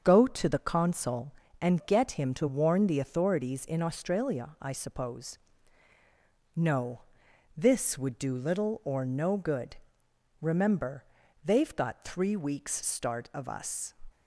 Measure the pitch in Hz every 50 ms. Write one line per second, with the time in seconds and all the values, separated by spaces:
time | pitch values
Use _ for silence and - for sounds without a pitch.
0 | _ 185 180 214 254 262 - - - 160 - - _ - - 170 170 175 170 -
1 | - 123 123 120 123 147 - - _ _ - - - 180 180 160 - - 196 226
2 | 262 - - - 143 127 127 - 160 143 131 139 151 160 170 185 214 190 156 139
3 | 131 - - 170 175 202 190 147 123 123 135 135 - - 165 165 170 170 - -
4 | - - 180 202 254 277 190 123 123 147 151 _ - 135 135 - - 135 - -
5 | 127 120 123 123 120 - - _ _ _ _ _ _ - _ _ _ _ _ _
6 | _ _ _ _ _ _ _ _ _ _ _ 165 165 165 143 131 123 123 120 -
7 | - - _ _ _ _ _ _ _ _ - 156 160 247 269 214 - - - 139
8 | 131 135 117 - 139 135 127 127 123 156 180 202 208 214 220 - _ 147 135 135
9 | 131 127 127 139 156 185 202 202 175 165 147 127 - - - - - _ _ _
10 | _ _ _ _ _ _ _ _ 151 160 165 180 196 214 208 156 131 127 139 131
11 | _ _ _ _ _ _ _ _ - 151 202 262 311 - - - 131 117 - _
12 | - - - 170 185 202 214 202 147 143 143 139 _ - - - - - - -
13 | - 123 117 117 120 - - 143 127 - - - - - - - - - _ -
14 | - - _ _ _